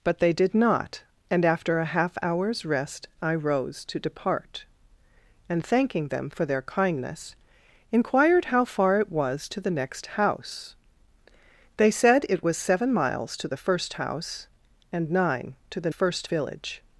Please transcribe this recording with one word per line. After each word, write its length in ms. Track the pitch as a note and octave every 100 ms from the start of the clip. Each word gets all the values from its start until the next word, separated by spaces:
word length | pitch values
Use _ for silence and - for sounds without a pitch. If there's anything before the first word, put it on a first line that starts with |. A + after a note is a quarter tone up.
But 160 | - E3+
they 140 | F3
did 220 | E3 F#3
not, 480 | A3 A#3 E3+ - - _ _ _
and 160 | F3+
after 340 | E3+ E3 - E3
a 60 |
half 320 | D#3+ E3+ F3 -
hour's 440 | F3 E3+ G3+ A#3
rest 420 | D#3+ C#3 C#3+ - - _
I 140 | D#3+
rose 500 | D#3+ D3 C#3 - C#3+ -
to 140 | D#3
depart, 640 | - - F#3+ F3 - - - _ _ _ _ _ _ _ -
and 160 | E3+
thanking 440 | - B3 C4+ E3+ D3
them 220 | C3 C#3
for 160 | - D3+
their 160 | C3+
kindness 760 | - - F#3+ D3 B2+ D#3+ - - _ _ _ _ _
inquired 540 | A#3 - C4 D#4 F4+ -
how 180 | B3
far 360 | B3 - F#3+ G3+
it 100 | G3+
was 380 | D#3 C3 C#3+ -
to 120 | G#3
the 100 | F#3+
next 360 | D#3+ C3 - -
house. 680 | - G3+ - - - - - _ _ _ _ _ _ _ _ _ -
They 140 | A3
said 360 | - A#3+ C4 -
it 140 | F#3+
was 140 | E3+ D#3+
seven 360 | - F#3 B3
miles 440 | A3 C3 - A2+ -
to 100 | -
the 80 | C3
first 380 | - F3 -
house, 540 | - C3 C#3+ - - - _ _ _ _
and 180 | F3 D#3+
nine 460 | F#3 F3 B2+ B2+ C3 _
to 100 | F#3
the 100 | E3+
first 380 | - F#3 - -
village. 560 | E3 C3+ - - - _